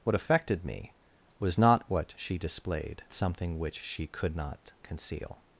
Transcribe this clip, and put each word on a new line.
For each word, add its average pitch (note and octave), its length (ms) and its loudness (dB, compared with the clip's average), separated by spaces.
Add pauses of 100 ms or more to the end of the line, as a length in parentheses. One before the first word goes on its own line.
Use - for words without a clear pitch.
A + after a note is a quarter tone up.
What G#2+ 120 2
affected G2+ 500 2
me B1 300 -8 (440)
was F#2 200 2
not A#2 280 8
what E2+ 300 -2
she F2+ 220 -6
displayed - 720 -4
something F2 460 -2
which D#2+ 240 -4
she - 260 -6
could E2 260 -4
not D2+ 380 -8 (100)
conceal. - 640 -8 (140)